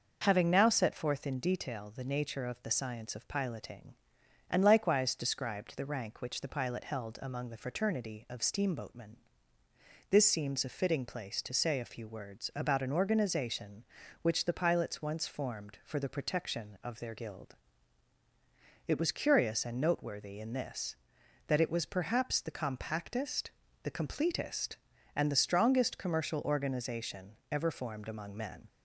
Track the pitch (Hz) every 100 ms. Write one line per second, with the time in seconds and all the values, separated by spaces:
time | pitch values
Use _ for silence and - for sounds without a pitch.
0 | _ _ 202 185 170 180 226 - 180 -
1 | 156 143 143 131 170 185 - 110 104 113
2 | 127 143 147 - 123 120 113 - 131 117
3 | 110 113 - 143 131 113 - 98 101 -
4 | _ _ _ _ _ 180 196 220 180 139
5 | 127 - - - 123 104 - - 139 143
6 | 113 - 123 - 135 147 127 123 - 139
7 | 113 117 135 127 123 117 127 - 214 151
8 | 117 107 - 127 - - 202 139 107 123
9 | 107 - _ _ _ _ _ _ - -
10 | _ 202 196 - 143 139 127 - 180 151
11 | 123 123 101 - - 127 165 139 117 -
12 | 110 110 101 98 - 143 139 139 131 151
13 | 190 220 202 165 120 - 101 101 - -
14 | - - 170 165 - - 175 175 165 -
15 | 151 156 - - 135 110 104 - - 147
16 | 131 - - 180 - 120 104 104 123 113
17 | 117 110 113 98 113 - _ _ _ _
18 | _ _ _ _ _ _ - - - 147
19 | 165 - 294 262 117 110 123 120 156 -
20 | 120 104 101 101 110 127 107 - - -
21 | _ _ _ _ - 151 165 170 - 185
22 | 156 240 254 - - - 147 131 - 165
23 | - 240 277 - - _ _ _ 147 -
24 | 156 - 330 - - - - - _ _
25 | _ - 147 143 - 175 233 262 233 -
26 | 180 160 156 151 - 147 135 127 120 117
27 | - 98 95 104 _ 147 160 - 123 107
28 | 104 107 104 101 104 80 95 _